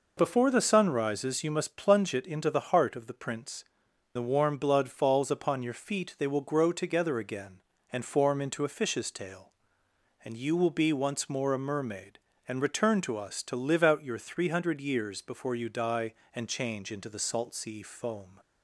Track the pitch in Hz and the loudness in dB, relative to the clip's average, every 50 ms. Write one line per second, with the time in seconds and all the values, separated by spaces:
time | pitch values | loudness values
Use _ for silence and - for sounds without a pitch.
0 | _ _ _ - 175 165 - 240 247 277 254 226 - - - 214 214 185 135 117 | _ _ _ 0 0 4 4 4 4 6 4 2 4 6 6 6 6 6 2 2
1 | 113 110 104 98 - 131 127 - - 156 151 156 151 - _ - - - 202 208 | 0 0 -2 -2 -4 -4 -4 -4 -4 -2 -2 -2 -2 -4 _ -2 6 6 6 6
2 | 196 - - 127 - - 151 156 151 156 139 139 - - - 175 139 110 - 123 | 6 0 -2 -4 -4 -4 -8 -2 -2 0 0 0 0 4 4 4 4 4 0 -8
3 | 113 117 120 _ - 131 117 113 123 - - - - _ _ _ _ _ _ _ | -10 -12 -14 _ -6 -8 -8 -6 -8 -14 -14 -14 -16 _ _ _ _ _ _ _
4 | _ _ _ 123 120 120 135 143 151 151 147 131 147 143 143 139 131 - - - | _ _ _ -4 -2 2 4 4 4 2 2 0 2 4 4 4 4 0 -2 0
5 | 147 135 135 139 139 - 143 - - 151 139 127 123 120 117 - - - 208 196 | 4 4 4 4 4 2 -2 -2 0 -2 -2 -2 -4 -6 -8 -10 -8 -6 -4 -4
6 | 175 - - _ 147 139 139 143 135 - 151 156 160 170 170 - 185 165 160 165 | -4 -8 -6 _ -4 0 0 -2 -2 0 2 4 4 2 2 -2 -4 -2 0 0
7 | 175 165 135 113 104 104 110 101 98 98 92 92 _ _ _ _ _ _ - 123 | 0 0 -2 -4 -4 -6 -8 -10 -10 -14 -18 -20 _ _ _ _ _ _ -8 -8
8 | 120 - - 147 139 143 143 139 139 131 - - 143 139 - - 226 - - 127 | -6 0 2 4 4 4 2 0 -2 -4 -4 -4 -4 -4 -2 -2 -2 -2 -2 -4
9 | 110 - _ - 104 95 95 92 95 _ _ _ _ _ _ _ _ _ _ _ | -4 -6 _ -10 -12 -12 -12 -16 -20 _ _ _ _ _ _ _ _ _ _ _
10 | _ _ _ _ - 123 113 113 127 147 165 175 180 170 147 165 156 160 156 131 | _ _ _ _ -14 -14 -10 -6 -2 -2 2 4 2 2 4 4 2 2 2 2
11 | 135 139 143 - - - 143 135 135 139 135 131 135 139 147 147 135 117 101 95 | 0 -2 -2 -4 -6 -4 -4 -2 0 0 0 0 -2 -4 -4 -4 -4 -6 -8 -10
12 | 92 98 _ - _ _ _ _ _ - 127 131 139 139 - - 214 220 220 196 | -12 -16 _ -20 _ _ _ _ _ -8 -4 -2 -2 -2 0 2 2 4 4 2
13 | 175 - 113 104 101 95 - - - - 135 123 127 143 165 165 170 160 151 147 | 0 -2 -4 -6 -6 -8 -10 -12 -8 -6 -6 -4 0 2 4 6 6 6 6 4
14 | 151 131 117 110 - - - - 175 165 160 175 165 170 160 139 139 143 135 120 | 0 -8 -8 -8 -8 -8 -4 -2 -2 0 0 0 0 -2 -4 -2 -2 -2 0 0
15 | 107 104 95 - - - 123 - - 131 123 120 117 113 110 120 117 117 117 117 | -2 -2 -8 -10 -10 -12 -12 -6 -4 -4 -4 -2 -4 -6 -4 -4 -2 -2 0 -2
16 | 113 113 _ _ _ _ _ 123 117 - - - 131 117 110 104 95 - 113 101 | -4 -6 _ _ _ _ _ -8 -6 -6 -4 -4 -4 -4 -4 -8 -8 -10 -10 -10
17 | 92 113 104 98 - - - 117 120 120 - - - 113 107 107 98 - - - | -10 -12 -8 -6 -6 -2 -2 -4 -4 -4 -8 -10 -10 -10 -10 -12 -14 -16 -12 -8
18 | - 120 113 101 98 92 95 95 _ _ _ _ | -8 -8 -8 -8 -14 -18 -20 -20 _ _ _ _